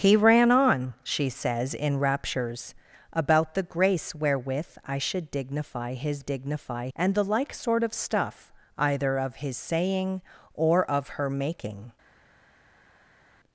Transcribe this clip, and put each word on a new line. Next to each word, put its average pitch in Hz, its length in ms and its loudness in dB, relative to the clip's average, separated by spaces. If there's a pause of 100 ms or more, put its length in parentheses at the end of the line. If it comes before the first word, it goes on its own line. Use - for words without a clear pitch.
He 196 140 8
ran 226 340 6
on, 202 540 2
she - 260 -2
says, 127 460 -2
in 143 240 0
raptures, 135 720 -2 (400)
about 160 400 2
the 196 80 0
grace 180 540 0
wherewith 139 680 -2
I 139 140 -4
should 165 320 -4
dignify 131 640 -4
his 139 300 -4
dignify; 135 720 -4
and 185 180 0
the 202 100 2
like 214 300 -2
sort 226 300 0
of 226 100 -4
stuff, - 580 -4 (280)
either 139 400 0
of 131 160 -4
his 135 200 -6
saying, 185 680 -2 (340)
or 165 340 4
of 139 200 -2
her 139 200 -4
making. 131 600 -6 (1600)